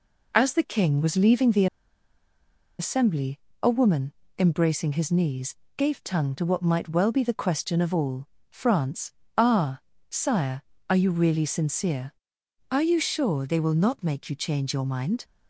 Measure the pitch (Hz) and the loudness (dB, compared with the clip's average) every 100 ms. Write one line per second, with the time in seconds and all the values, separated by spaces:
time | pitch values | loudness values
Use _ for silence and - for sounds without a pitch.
0 | _ _ _ 208 269 - - 220 170 143 | _ _ _ 2 2 0 -2 0 2 2
1 | 160 190 208 233 254 202 190 _ _ _ | 0 2 4 4 2 2 0 _ _ _
2 | _ _ _ _ _ _ _ - - 262 | _ _ _ _ _ _ _ -12 -6 0
3 | 240 156 135 139 _ - 240 233 233 151 | 2 0 -4 -8 _ -2 0 4 4 2
4 | 139 _ - - 180 156 165 156 151 143 | -2 _ -20 0 2 4 0 0 -2 -2
5 | 156 175 165 131 131 - - - 285 294 | 0 0 0 -4 -8 -12 -20 -4 -4 -4
6 | - 180 139 135 170 185 170 170 165 165 | -4 -2 -2 -2 -2 0 0 -2 -2 0
7 | 208 247 240 - 190 156 - 170 170 175 | 0 0 -2 -2 -2 -2 -2 -2 0 0
8 | 139 131 139 - _ - 247 185 135 - | -2 -6 -10 -20 _ -4 0 2 0 -6
9 | - _ - - 240 220 143 135 _ - | -12 _ -6 0 2 4 0 -4 _ -20
10 | _ - - 214 135 131 _ - - 185 | _ -6 -2 0 -2 -4 _ -20 0 2
11 | 190 170 170 160 151 - 156 - 185 135 | 2 2 2 2 -2 -2 -2 -2 -4 -4
12 | 131 _ _ _ _ _ _ 262 330 339 | -6 _ _ _ _ _ _ -2 2 0
13 | - - 254 143 135 165 160 160 208 269 | -2 -2 0 0 0 0 2 2 0 0
14 | 165 143 - 139 - 147 135 139 131 127 | -4 -4 -6 -6 -2 -2 -2 -4 -4 -4
15 | 135 240 - _ | -2 -4 -6 _